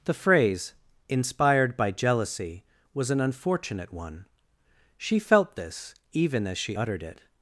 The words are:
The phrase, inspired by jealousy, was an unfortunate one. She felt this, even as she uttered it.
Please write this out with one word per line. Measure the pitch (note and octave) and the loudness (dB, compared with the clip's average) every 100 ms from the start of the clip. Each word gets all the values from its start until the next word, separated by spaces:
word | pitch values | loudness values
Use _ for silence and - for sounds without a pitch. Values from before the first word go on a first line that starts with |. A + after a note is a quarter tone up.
The | - | -4
phrase, | D#3 G3 F3+ A2+ F2+ - _ _ _ - | -2 4 6 6 0 -8 _ _ _ -4
inspired | C3 B2+ - C#3+ C#3 C3 B2 | -2 -2 2 4 4 2 0
by | G#2 | -2
jealousy, | F#2+ B2 A#2+ G2+ - F2 F2 _ _ _ | 0 0 0 -2 -6 -10 -12 _ _ _
was | C#3 B2+ | -6 -2
an | C#3 | 0
unfortunate | C3 B2+ F3+ F3+ - G2+ F2 | 0 -2 -4 -4 -4 -8 -8
one. | E2+ E2 D#2+ F#2+ _ _ _ _ _ _ _ | -12 -12 -14 -20 _ _ _ _ _ _ _
She | - A3 | -2 -2
felt | - G#3+ F#3+ | 6 4 4
this, | - E2 - - - _ | -8 -12 -12 -16 -20 _
even | D#3 E3 B2+ G2 | 0 0 0 -2
as | F2+ | -4
she | - | -6
uttered | G2+ A2+ F#2+ | -2 -2 -4
it. | D#2+ - _ _ | -8 -14 _ _